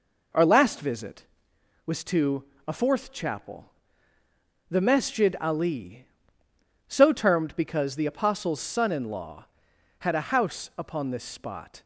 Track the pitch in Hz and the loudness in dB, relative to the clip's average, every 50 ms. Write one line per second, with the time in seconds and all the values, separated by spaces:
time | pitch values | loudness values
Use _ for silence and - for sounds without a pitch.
0 | _ _ _ _ _ _ - 151 165 160 202 262 294 - - - 147 143 117 104 | _ _ _ _ _ _ 2 4 6 6 8 6 6 4 0 -6 -4 -4 -4 -4
1 | 110 - - - _ _ _ _ _ _ _ _ _ _ _ _ _ - 160 - | -8 -12 -14 -16 _ _ _ _ _ _ _ _ _ _ _ _ _ -6 -6 -6
2 | - - 185 170 147 139 139 135 - _ _ _ _ - 151 - 240 262 277 - | -4 -2 0 2 2 2 0 -2 -6 _ _ _ _ -10 -4 0 2 2 2 0
3 | - - - - 170 143 110 101 - - 98 82 - _ _ _ _ _ _ _ | -2 -10 -12 -6 -6 -6 -6 -6 -10 -14 -14 -14 -16 _ _ _ _ _ _ _
4 | _ _ _ _ _ _ _ _ _ _ _ _ _ _ 170 185 185 208 277 269 | _ _ _ _ _ _ _ _ _ _ _ _ _ _ -2 0 4 4 2 2
5 | - - - - 214 190 185 - - 160 156 151 170 175 156 120 95 87 104 127 | 2 -2 0 2 2 2 2 0 -4 -2 -2 0 -2 -2 -2 -4 -8 -12 -16 -20
6 | - _ _ _ _ _ _ _ _ _ _ _ _ _ _ _ _ _ - - | -20 _ _ _ _ _ _ _ _ _ _ _ _ _ _ _ _ _ 6 8
7 | 269 311 285 - - 208 175 165 160 147 - - 160 - - 156 143 139 131 147 | 8 8 8 2 2 2 4 4 0 -2 -4 -4 -4 -2 -2 -2 -2 -2 -2 -2
8 | 156 143 - - 214 208 208 - - 180 156 131 - - - 233 233 214 175 143 | -4 -4 -2 -2 -2 -2 -2 -2 -4 -4 -4 -4 -6 -6 -2 -2 0 0 -2 -4
9 | 123 110 107 95 85 80 78 78 - _ _ _ _ _ _ _ _ _ _ _ | -4 -6 -6 -8 -8 -10 -14 -18 -20 _ _ _ _ _ _ _ _ _ _ _
10 | - 180 160 156 147 - 262 262 220 127 - - - - _ - 160 - - 156 | -4 -2 -2 -2 -2 0 0 2 2 0 -4 -10 -14 -12 _ -12 -10 -6 -6 -6
11 | 143 131 127 120 - - - - - 120 98 85 - - - - _ | -4 -4 -4 -6 -8 -12 -16 -12 -10 -10 -10 -10 -14 -16 -20 -20 _